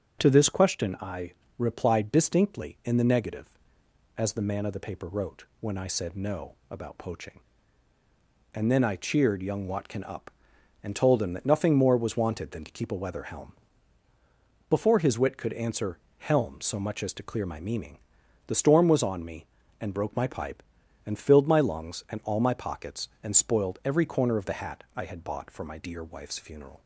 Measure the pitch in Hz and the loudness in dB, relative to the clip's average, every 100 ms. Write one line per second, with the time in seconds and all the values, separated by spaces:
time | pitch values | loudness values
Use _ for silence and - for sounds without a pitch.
0 | _ _ 143 139 147 - 185 - 104 - | _ _ 6 6 6 4 2 2 -4 -4
1 | 98 90 85 _ _ - 117 - 123 110 | -8 -8 -10 _ _ -4 -4 2 2 2
2 | 107 156 - 175 202 - 76 - - 120 | 2 0 2 2 2 -2 -12 -8 -2 2
3 | 120 123 90 69 - _ _ _ _ _ | 4 2 0 -10 -16 _ _ _ _ _
4 | _ - 110 - 104 104 104 92 - 92 | _ -4 -2 0 -2 -2 -4 -6 -10 -10
5 | 85 101 90 - - _ 110 95 92 - | -6 -4 -4 -8 -20 _ -6 -6 -6 -6
6 | 87 90 101 90 69 - _ 92 76 - | -6 -6 -6 -6 -10 -16 _ -12 -12 -12
7 | 92 85 - - _ _ _ _ _ _ | -12 -12 -14 -18 _ _ _ _ _ _
8 | _ _ _ _ _ 110 110 131 117 95 | _ _ _ _ _ -2 2 4 2 -2
9 | - 151 131 98 95 101 95 95 - 107 | -2 2 2 2 -4 -4 -4 -6 -8 -12
10 | 95 85 - _ _ _ _ _ 104 101 | -10 -12 -14 _ _ _ _ _ -10 2
11 | 131 123 95 90 135 151 170 143 131 123 | 4 4 2 -4 0 2 4 4 4 4
12 | 113 - 113 107 76 85 78 - 113 95 | 2 0 -2 -2 -8 -10 -14 -10 -6 -4
13 | 92 85 - 78 69 _ _ _ _ _ | -6 -8 -10 -12 -14 _ _ _ _ _
14 | _ _ _ _ _ _ _ 147 214 226 | _ _ _ _ _ _ _ 2 4 4
15 | 151 113 131 - 117 - 117 - 101 87 | 4 2 0 0 -6 -4 -6 -4 -6 -6
16 | _ _ - 151 113 69 - 104 101 - | _ _ 0 2 2 -8 -6 -4 -4 -4
17 | 98 - - 113 95 78 90 117 - 73 | -8 -8 -8 -6 -4 -6 -4 -6 -6 -18
18 | _ _ _ _ - 110 147 156 175 151 | _ _ _ _ -6 2 6 8 8 4
19 | 110 92 85 80 _ _ _ _ 107 98 | 2 -4 -8 -12 _ _ _ _ -6 -4
20 | 107 - 127 - 71 - _ _ _ _ | -2 -2 -4 -4 -8 -10 _ _ _ _
21 | - 107 - 143 143 156 127 80 80 - | -8 -6 8 8 8 4 2 -2 -8 -12
22 | - 107 - 107 123 123 - 73 73 - | -10 -8 -2 0 2 0 -6 -8 -10 -12
23 | - _ 110 101 - 110 95 - 139 151 | -14 _ 2 2 4 0 0 -4 -2 0
24 | 160 - 123 113 95 92 92 - - - | 0 0 2 0 -2 -6 -8 -12 -12 -10
25 | 87 87 - 71 - - 82 78 87 85 | -10 -10 -8 -8 -10 -12 -12 -10 -12 -12
26 | 82 73 73 - - 78 69 - | -12 -14 -12 -12 -12 -16 -16 -20